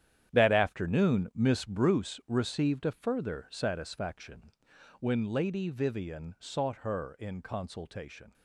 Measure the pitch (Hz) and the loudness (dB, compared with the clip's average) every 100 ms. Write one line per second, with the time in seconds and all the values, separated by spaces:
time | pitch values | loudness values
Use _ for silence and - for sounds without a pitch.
0 | _ _ _ 120 110 104 101 - 87 117 | _ _ _ 6 8 8 4 0 0 4
1 | 190 113 87 117 120 127 - 98 143 175 | 4 2 0 2 2 2 -2 2 4 4
2 | - - - 120 117 - 147 135 160 - | -2 -12 -2 0 0 0 0 0 -4 -4
3 | 233 254 123 76 - - 113 87 80 - | -4 -2 -4 -6 -8 -4 -2 -2 -6 -6
4 | 92 - - 85 78 _ _ - - - | -6 -6 -16 -18 -20 _ _ -20 -20 -6
5 | 120 120 107 123 185 190 180 127 139 110 | 0 0 0 0 -2 -2 -4 -2 -2 -2
6 | 87 80 82 - - - 135 117 110 98 | -6 -8 -10 -12 -8 -2 -2 -4 -4 -4
7 | 69 - 104 92 - 104 92 - 82 104 | -4 -10 -8 -8 -6 -8 -6 -10 -10 -10
8 | 73 - - _ | -12 -16 -20 _